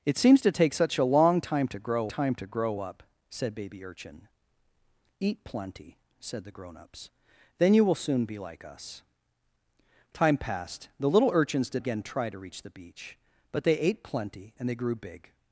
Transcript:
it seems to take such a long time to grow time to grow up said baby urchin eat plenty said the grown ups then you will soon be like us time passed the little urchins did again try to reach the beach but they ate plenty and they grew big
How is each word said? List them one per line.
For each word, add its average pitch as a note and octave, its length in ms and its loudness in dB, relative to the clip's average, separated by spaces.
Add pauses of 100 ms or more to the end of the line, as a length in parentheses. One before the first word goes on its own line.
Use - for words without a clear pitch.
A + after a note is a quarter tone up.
it C#3+ 120 0
seems C4 240 8
to G3+ 100 4
take E3 220 4
such - 240 0
a C#3 80 4
long D#3+ 360 6
time C#3+ 260 -2
to G#2+ 100 -8
grow A2 340 -2
time C3+ 260 -2
to - 100 -8
grow G#2+ 360 -2
up F#2 240 -10 (280)
said A2 240 -6
baby G2 280 -12
urchin F2+ 460 -16 (880)
eat - 240 -4
plenty F#2+ 540 -12 (240)
said G#2 240 -12
the G2+ 60 -16
grown F2+ 260 -16
ups - 320 -20 (480)
then F#3 160 6
you A3 100 8
will F#3 120 4
soon B2 320 -2
be G#2+ 100 -12
like E2+ 280 -14
us - 360 -18 (1120)
time D#3 240 2
passed - 520 -10 (100)
the C#3 100 0
little G#3+ 240 4
urchins D3 380 0
did B2 120 -6
again A#2 260 -4
try A#2+ 260 -6
to F#2+ 100 -12
reach F#2+ 240 -16
the F#2+ 120 -18
beach - 420 -18 (360)
but D3+ 100 -4
they D#3+ 160 2
ate F#3 240 0
plenty G#2 560 -8
and A#2+ 100 -4
they B2 60 -2
grew A#2+ 220 -4
big E2+ 360 -18 (180)